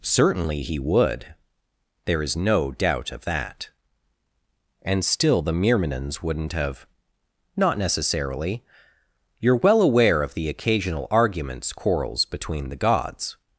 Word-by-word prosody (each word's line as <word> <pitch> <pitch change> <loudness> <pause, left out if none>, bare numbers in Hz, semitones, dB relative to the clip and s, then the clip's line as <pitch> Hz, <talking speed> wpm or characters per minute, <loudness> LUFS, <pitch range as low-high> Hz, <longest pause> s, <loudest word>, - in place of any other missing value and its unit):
"Certainly 80 -5 +2
he 80 -1 -5
would. 65 - 0 0.7
There 80 -3 0
is 75 - -1
no 95 -5 +1
doubt 65 - -1
of - - -13
that. - - -5 1.1
And 95 0 -1
still 155 -5 +3
the 80 - -2
Myrmidons 80 - 0
wouldn't 80 -1 -4
have" 70 -2 -4 0.7
"Not - - +2
necessarily. 80 - -1 0.8
You're 125 +3 +4
well 205 - +5
aware 120 - +5
of 70 - -5
the 80 -1 -4
occasional 95 -2 -2
arguments 85 - 0
quarrels - - 0
between 75 -5 -7
the 70 - -9
Gods." - - -1
80 Hz, 125 wpm, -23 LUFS, 70-110 Hz, 1.1 s, well